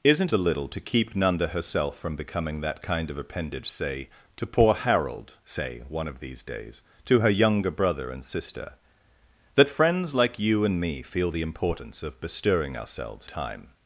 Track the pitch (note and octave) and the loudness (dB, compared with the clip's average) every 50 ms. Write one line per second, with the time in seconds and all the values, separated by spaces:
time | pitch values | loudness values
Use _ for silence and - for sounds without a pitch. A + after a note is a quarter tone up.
0 | - C#3+ D3+ D#3 F#3+ E3 A#2 G2 F2+ E2+ D#2 C#2+ C#2 C2 - - - - - A#2 | 6 4 4 4 2 2 2 2 2 2 2 0 -4 -6 -8 -10 -8 0 2 2
1 | A2 - - F#2+ F#2+ F#2+ F2+ E2 E2+ D#2+ - F2 D#2+ - - E2 D2 C#2+ - - | 2 2 0 2 2 2 2 2 -2 -2 -2 -2 -2 0 0 0 -2 -2 -4 -6
2 | - E2+ D#2 C#2+ D2 - - F2 E2 D#2 D2+ D2+ D2+ D2+ C#2+ - - - F2 E2 | -8 -6 -6 -6 -8 -6 -6 -4 -4 -4 -4 -4 -4 -6 -6 -6 -4 -4 -2 -2
3 | E2 D2+ C#2+ C#2+ C#2+ - - F2+ E2 D2+ C#2+ C2 A#1+ - - - D#2+ C#2+ C2+ C2+ | -2 -4 -6 -8 -10 -8 -8 -8 -6 -6 -8 -6 -4 -4 -2 -2 -2 -4 -4 -6
4 | C2 - - - _ _ _ - - - - - A2+ A2 G2+ - - B2+ A2 F2 | -10 -12 -16 -20 _ _ _ -10 -8 -2 4 6 6 6 6 2 2 2 2 2
5 | D2+ B1+ B1+ - A#1 - - _ _ - - - C#2+ B1+ B1 A#1 A#1 C2+ D2+ D#2+ | 2 0 -6 -8 -12 -16 -20 _ _ -10 -6 -6 -6 -6 -8 -10 -12 -6 -6 -4
6 | D#2+ D#2 C2+ - - C2 C2 A#1+ - - A#1+ A1 A1 A1 - - _ _ _ _ | -4 -4 -8 -10 -12 -12 -10 -12 -10 -10 -10 -10 -10 -12 -16 -18 _ _ _ _
7 | _ - B2+ A#2 G#2+ A2 G#2 F#2+ A2 A2 G#2+ G#2 F#2 F#2 D#2+ - G2 F2+ D#2+ C#2 | _ 4 6 6 6 6 6 6 6 4 4 2 0 0 0 2 2 2 2 0
8 | B1+ B1+ C2 C2 B1+ - - E2+ - - - - - - - _ _ _ _ _ | -6 -8 -8 -10 -10 -6 -4 -4 -4 -4 -8 -10 -12 -12 -14 _ _ _ _ _
9 | _ _ _ _ _ _ _ _ _ _ _ - C#3+ C#3 - - D#3+ E3 F3 F#3 | _ _ _ _ _ _ _ _ _ _ _ 6 6 6 6 2 4 4 4 0
10 | F#3 D3+ C#3 B2+ A#2+ A#2+ - - G#2 A2 A2 G#2+ G#2 G2+ F#2 E2+ F2 E2+ C#2+ C2 | -2 -2 2 2 2 2 0 0 2 2 4 4 4 2 2 0 0 -2 -4 -6
11 | B1+ - - F2+ F2+ F2 E2 E2 D#2+ D#2+ D#2+ - - F2 E2 - A#1+ A#1 - - | -10 -6 -2 -2 0 0 0 -2 -4 -4 -4 -2 -2 -2 -2 -2 -8 -12 -10 -8
12 | - D2+ - _ - E2+ - - - G#2 F#2+ E2+ D2+ C#2 C2 A#1 A1 - - - | -8 -8 -8 _ -6 -4 -4 0 2 2 2 2 0 -2 -6 -8 -8 -8 -6 -6
13 | B1 A1 G#1+ G#1 - - - - C#2+ A#1 G#1 G1+ - - _ _ _ | -8 -8 -10 -12 -14 -10 -8 -6 -6 -6 -8 -12 -16 -20 _ _ _